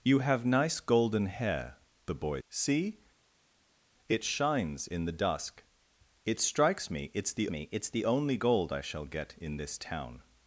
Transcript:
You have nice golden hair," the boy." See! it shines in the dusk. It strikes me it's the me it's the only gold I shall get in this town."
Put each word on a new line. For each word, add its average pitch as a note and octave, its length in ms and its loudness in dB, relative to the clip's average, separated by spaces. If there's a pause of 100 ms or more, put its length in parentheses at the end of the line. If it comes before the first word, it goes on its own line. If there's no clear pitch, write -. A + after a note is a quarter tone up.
You C3+ 160 6
have C3 240 0
nice C3 360 2
golden A2+ 480 4
hair," F#2 500 -2 (300)
the E2+ 80 -2
boy." C#2+ 340 -2
See! E3 540 -2 (1040)
it A2+ 160 0
shines A#2 640 0
in E2+ 200 -2
the E2 100 -4
dusk. F2 480 -2 (640)
It A2+ 120 0
strikes - 520 2
me C#2+ 240 -4
it's G#2 180 -2
the A2 160 0
me D2+ 220 -6
it's - 180 -4
the A2+ 160 -2
only C3 340 2
gold G#2 380 2
I C#2 80 -4
shall D#2 240 -8
get D#2 320 -8
in D2+ 200 -6
this D2 200 -6
town." B1+ 460 -10 (240)